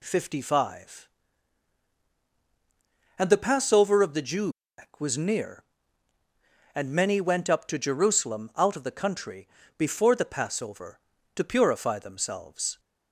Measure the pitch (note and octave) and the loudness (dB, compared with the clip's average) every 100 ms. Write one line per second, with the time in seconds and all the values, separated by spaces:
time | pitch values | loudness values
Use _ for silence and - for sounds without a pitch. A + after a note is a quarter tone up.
0 | - F3+ - D3 A#2 D3 A2+ F2+ F#2 - | -2 -4 -4 -10 0 2 2 -6 -20 -20
1 | - _ _ _ _ _ _ _ _ _ | -20 _ _ _ _ _ _ _ _ _
2 | _ _ _ _ _ _ _ _ _ _ | _ _ _ _ _ _ _ _ _ _
3 | _ - F#3 G3+ G#3 C4+ - G#3 G3+ G3+ | _ -4 4 4 4 0 6 6 6 4
4 | F#3+ D3 B2 F#3 G3+ - _ - - _ | 4 0 -4 -4 -4 -6 _ -20 -20 _
5 | D3 B2+ F3 G#3+ F#2+ F#2+ _ _ _ _ | -6 -2 -2 -2 -4 -12 _ _ _ _
6 | _ _ _ _ _ _ _ C#3+ C3+ D#3 | _ _ _ _ _ _ _ -6 -2 0
7 | F#3+ G3+ F3+ F3+ F3+ D#3+ - D3 C#3+ C3+ | 0 0 0 0 0 0 0 -4 -2 2
8 | G#3 - - G#2+ A2 - F#3+ E3+ B2+ - | 2 2 -2 -8 -8 0 0 0 -8 -4
9 | G3+ F3 - F#2+ - _ _ _ D3+ - | -4 -4 -10 -14 -18 _ _ _ -4 2
10 | A3+ A#3+ F3 - A2 - A2 G2+ F2+ - | 2 2 -2 -4 -6 -6 -8 -12 -18 -18
11 | _ _ _ - F3+ B3 G3+ A2 A#2+ G#2 | _ _ _ -6 -2 2 2 2 -2 -4
12 | G2+ F#2+ - F#2+ E2 - - - _ _ | -8 -10 -8 -8 -14 -8 -8 -8 _ _
13 | _ | _